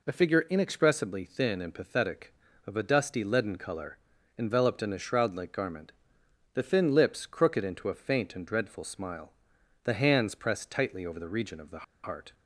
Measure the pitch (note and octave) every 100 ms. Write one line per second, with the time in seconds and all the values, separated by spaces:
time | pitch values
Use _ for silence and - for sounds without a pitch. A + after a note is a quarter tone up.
0 | - - F3 D#3+ - F#3 F#3 - D#3 D3
1 | G2+ F#2+ F2+ - B2+ F#2 F2 - F#2 B2+
2 | G2+ - - _ _ _ - G#2 G2+ C#3+
3 | - B2 G2+ B2+ G#2 F2+ - D#2+ D2 -
4 | _ _ _ - A2+ B2 B2 - G#2+ F#2
5 | - B2 A#2 F2+ F2 - F#2+ D#2+ D#2 _
6 | _ _ _ _ _ - - F#3+ E3 C#3
7 | C#3 - - - D#3+ A#2+ F#2+ F2+ G#2 F2
8 | - C3+ G2+ F#2 E2+ A2 G#2+ - D#2+ -
9 | F#2 E2 - _ _ _ _ _ - G#2+
10 | C#3 C#3 G#2+ - A2+ G#2 - - C3 F#2+
11 | F2 E2 E2 A2 G2+ D#2+ D2+ D#2+ - _
12 | - D#2 - _